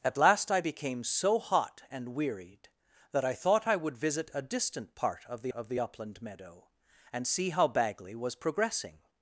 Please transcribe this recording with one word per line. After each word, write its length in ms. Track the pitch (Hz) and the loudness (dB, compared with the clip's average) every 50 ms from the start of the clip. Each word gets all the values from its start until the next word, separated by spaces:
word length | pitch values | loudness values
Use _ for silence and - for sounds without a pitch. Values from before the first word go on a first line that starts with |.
| - | 0
At 140 | 131 - | 0 4
last 340 | 139 147 180 208 196 - - | 8 8 8 8 6 2 2
I 100 | 202 185 | 0 2
became 420 | 165 165 139 - 151 135 127 123 113 | 2 0 -4 -4 -4 -4 -4 -4 -4
so 340 | - - - - 196 220 | -4 -4 2 2 2 2
hot 460 | 226 220 - 196 165 117 - _ - - - | 2 2 2 2 2 2 2 _ -20 -18 -12
and 240 | 135 131 123 120 120 | -10 -8 -8 -6 -4
wearied 540 | 143 151 135 110 95 90 90 98 _ - - _ _ _ _ _ - - _ | -2 -2 -2 -2 -4 -10 -14 -18 _ -20 -20 _ _ _ _ _ -20 -18 _
that 120 | - 139 131 | -2 0 0
I 100 | 127 123 | 0 -2
thought 340 | - - 180 208 220 - | 0 4 4 4 4 4
I 80 | 226 214 | 2 0
would 220 | 180 156 156 131 | 2 0 -4 -4
visit 340 | 113 151 156 139 156 160 - - | 0 -2 0 0 0 -4 -4 -6
a 80 | 143 | -8
distant 540 | 135 131 240 254 - - - 135 110 - _ | -6 -4 -4 -2 -2 -4 -4 -8 -10 -10 _
part 300 | - - 110 90 - - | -2 -2 -2 -2 -4 -10
of 140 | - 120 113 | -12 -10 -6
the 120 | 117 127 - | -6 -6 -6
of 140 | 117 113 | -6 -6
the 120 | 107 127 120 | -4 -2 -2
upland 420 | 120 110 - - 110 107 101 - | -2 -4 -4 -10 -10 -10 -10 -10
meadow, 460 | 113 107 98 92 95 87 85 90 - _ _ _ _ _ _ - _ - - | -12 -12 -12 -12 -16 -18 -18 -20 -20 _ _ _ _ _ _ -20 _ -8 -6
and 120 | 123 123 | -6 -4
see 240 | - - - 185 185 | -2 -2 -2 -2 0
how 180 | 151 175 170 | 4 4 4
Bagley 460 | 139 110 127 117 107 101 - 95 92 110 | 4 4 2 2 2 -2 -8 -12 -12 -8
was 220 | 117 120 123 - | -4 -4 -6 -6
progressing. 640 | _ - 160 143 202 220 226 - - - 87 78 80 _ _ _ _ | _ -4 -2 0 0 0 0 0 -6 -8 -8 -14 -18 _ _ _ _